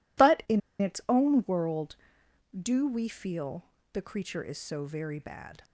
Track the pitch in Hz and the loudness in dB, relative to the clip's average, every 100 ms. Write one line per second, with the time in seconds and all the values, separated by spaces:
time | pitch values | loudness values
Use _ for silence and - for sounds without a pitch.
0 | _ - 269 320 - 220 _ - 196 - | _ 6 6 6 2 0 _ -2 -2 -2
1 | - 247 285 285 196 180 165 156 151 - | 2 2 4 2 2 0 0 -2 -6 -12
2 | _ _ _ _ _ 190 180 247 285 233 | _ _ _ _ _ -8 -2 0 0 -2
3 | 226 - 190 170 139 175 _ _ _ 202 | -4 -6 -6 -4 -6 -8 _ _ _ -10
4 | - 208 185 170 - 147 - 147 143 156 | -6 -8 -6 -8 -8 -10 -8 -8 -6 -6
5 | 156 151 - - - - _ | -6 -8 -10 -14 -16 -20 _